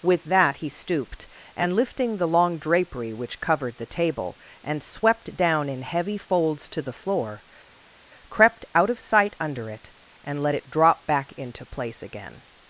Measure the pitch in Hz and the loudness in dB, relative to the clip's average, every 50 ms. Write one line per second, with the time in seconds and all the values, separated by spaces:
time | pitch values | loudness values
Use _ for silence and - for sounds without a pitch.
0 | - 175 180 165 - 151 185 190 175 143 135 - 160 147 - - - - 180 151 | 4 2 2 2 2 2 4 4 4 4 2 -4 -6 -4 -4 -4 -2 -2 -2 -2
1 | 120 - - - - - - - - - - - 175 175 180 208 254 - - - | -2 -4 -10 -12 -12 -14 -14 -20 -20 -16 -4 -2 -2 2 2 2 0 0 0 -2
2 | 254 233 220 185 180 165 165 170 175 175 170 156 - 151 165 180 180 - - 127 | -2 -2 0 0 0 4 4 4 4 4 0 -4 0 2 2 2 2 0 -4 -6
3 | 117 113 110 110 123 - - - - - 160 139 139 120 117 - 120 - - - | -6 -6 -6 -6 -8 -8 -8 -8 0 0 0 0 0 -8 -6 -8 -10 -8 -2 0
4 | 170 165 143 - 95 90 - - - - - - - 131 151 147 - - - - | 0 0 0 -2 -6 -6 -8 -12 -20 -20 -20 -14 -6 -6 -4 -2 0 -2 -2 2
5 | - 220 226 - - 214 - - 180 170 160 151 143 139 135 127 127 - 170 175 | 2 2 2 2 -4 -10 -2 0 0 2 2 0 0 -2 -4 -6 -8 -4 -2 -2
6 | 170 196 208 202 - - 185 180 165 160 151 147 - - - 165 139 135 120 - | -2 -2 -6 -8 -4 0 0 2 2 2 0 -4 -6 -6 -6 -6 -6 -6 -10 -8
7 | - 190 196 175 117 107 107 104 - - - - - - - - - - - - | -6 -2 -2 -2 -2 -4 -8 -14 -18 -20 -20 -20 -20 -20 -20 -20 -20 -20 -20 -20
8 | - - - - - - - - 220 226 - - - - - 170 185 214 240 - | -20 -20 -20 -20 -20 -12 4 6 6 6 6 0 -20 0 2 2 2 2 0 -4
9 | - - 220 208 202 208 - - 160 151 139 123 110 110 107 - - - - - | -2 2 2 2 2 2 -2 -6 -6 -4 -4 -6 -6 -8 -10 -12 -14 -20 -20 -20
10 | - - - - - 147 143 143 143 147 143 - - 131 - 156 160 165 - - | -20 -20 -20 -14 -10 -8 -6 -2 -2 0 -2 -2 -6 -4 2 4 4 4 4 2
11 | - - 151 139 135 - - - 135 123 120 - 127 - - - 127 117 113 - | 0 0 0 0 -2 -4 -10 -10 -10 -10 -10 -12 -16 -12 -8 -8 -8 -6 -8 -10
12 | 107 101 - 104 98 71 58 - - - - - - | -12 -10 -12 -12 -12 -12 -16 -18 -20 -20 -20 -20 -20